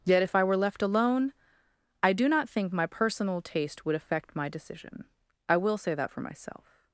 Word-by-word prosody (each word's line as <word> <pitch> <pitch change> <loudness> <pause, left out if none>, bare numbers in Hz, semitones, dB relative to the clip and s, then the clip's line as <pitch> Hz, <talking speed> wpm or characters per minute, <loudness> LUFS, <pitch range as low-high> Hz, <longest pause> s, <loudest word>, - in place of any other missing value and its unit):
Yet, 185 0 +6
if 190 - -3
I 190 - +6
were 190 0 +3
left 200 +2 -1
alone, 245 +6 +2 0.7
I 185 +1 +6
do 245 +7 +2
not 305 -3 +3
think 200 -5 -3
my 165 -2 +1
personal 200 -4 -1
taste 155 -3 -5
would 155 0 0
affect 155 +1 -5
my 145 -1 -3
decision; 160 +1 -13 0.4
I 170 - +6
will 215 +4 +1
say 180 -5 -3
that 140 -3 -3
for - - -10
myself. - - -14
190 Hz, 200 wpm, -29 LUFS, 165-215 Hz, 0.7 s, Yet